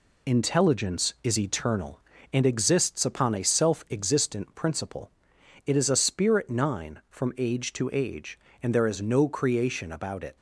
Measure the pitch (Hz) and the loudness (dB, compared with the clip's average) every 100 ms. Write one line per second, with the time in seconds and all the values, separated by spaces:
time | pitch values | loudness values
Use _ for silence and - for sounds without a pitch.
0 | _ _ - 120 110 170 185 117 98 85 | _ _ 0 2 2 4 4 2 0 -2
1 | - - 120 110 98 - 123 107 76 - | -4 -2 -2 0 -2 -2 -2 -2 -4 -12
2 | _ - - 135 131 113 107 175 - - | _ -20 -4 2 2 2 2 2 2 -2
3 | 127 - 123 104 92 - 160 156 - 110 | -4 0 0 2 0 2 2 0 -4 -6
4 | 95 147 - 104 - - 160 147 - - | 0 0 0 -6 -10 -4 -2 -2 -6 -10
5 | - _ _ _ - - - 139 135 127 | -14 _ _ _ -20 -10 0 2 2 2
6 | - - 208 214 - 120 147 113 78 80 | 0 0 2 2 0 -2 -2 -2 -10 -14
7 | _ - 127 120 123 123 123 - 131 139 | _ -4 -4 -2 -2 -2 -6 -4 -2 -2
8 | 120 82 - - _ _ 120 117 113 95 | -4 -8 -14 -20 _ _ 0 2 2 0
9 | 104 127 147 - 131 120 123 - 85 80 | 2 2 2 2 0 0 -2 -4 -10 -8
10 | 98 98 78 - | -8 -8 -10 -12